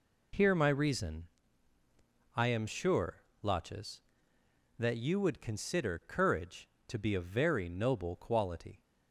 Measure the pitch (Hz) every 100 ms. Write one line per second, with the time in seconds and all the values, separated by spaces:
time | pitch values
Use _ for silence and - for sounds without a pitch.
0 | _ _ _ - 202 175 147 139 147 123
1 | 80 78 85 _ _ _ _ _ _ _
2 | _ _ _ - 120 113 107 - 180 147
3 | 85 - _ _ 104 90 - 95 104 -
4 | _ _ _ _ _ _ _ - 117 120
5 | 127 196 190 127 - 104 - 175 120 85
6 | - - 185 92 87 - - _ - 110
7 | 107 95 87 104 165 131 85 90 117 123
8 | 87 90 - 113 95 85 - 95 _ _
9 | _